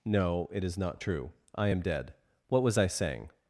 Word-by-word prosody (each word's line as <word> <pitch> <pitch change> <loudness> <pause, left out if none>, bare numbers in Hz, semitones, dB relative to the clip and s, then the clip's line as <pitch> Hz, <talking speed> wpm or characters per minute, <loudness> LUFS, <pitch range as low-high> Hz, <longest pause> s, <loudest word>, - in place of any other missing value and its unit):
"No, 90 -5 +2
it 100 - -3
is 90 0 -3
not 95 -3 -3
true. - - -3 0.2
I 105 -1 +2
am 95 -2 +2
dead. - - -3 0.3
What 130 0 +5
was 120 -4 +3
I 100 -3 +6
saying? 90 - -2
95 Hz, 205 wpm, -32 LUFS, 90-105 Hz, 0.3 s, I